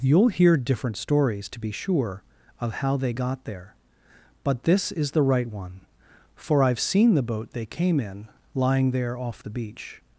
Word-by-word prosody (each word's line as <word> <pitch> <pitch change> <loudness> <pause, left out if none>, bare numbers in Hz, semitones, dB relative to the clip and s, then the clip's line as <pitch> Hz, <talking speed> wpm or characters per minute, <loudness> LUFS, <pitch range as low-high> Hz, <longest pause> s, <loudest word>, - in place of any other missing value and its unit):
You'll 155 - +6
hear 175 -6 +5
different 125 -4 -2
stories, 130 -9 0
to 120 - -11
be 110 -1 -5
sure, 115 - -2 0.4
of 120 -2 -4
how 135 0 0
they 130 -2 -2
got 130 +2 -4
there 95 -1 -11 0.7
but 135 -3 -1
this 185 +3 +3
is 150 -4 -2
the 155 - +3
right 130 -3 +2
one, 95 -4 -11 0.5
for 145 -2 +1
I've 125 -3 +2
seen 220 +3 +5
the 145 - +3
boat 115 -2 -5
they 115 -2 -6
came 170 +5 0
in 100 -1 -9 0.3
lying 130 0 +2
there 125 -1 -2
off 120 -3 -7
the - - -11
beach. 110 -1 -9
130 Hz, 185 wpm, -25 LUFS, 110-145 Hz, 0.7 s, You'll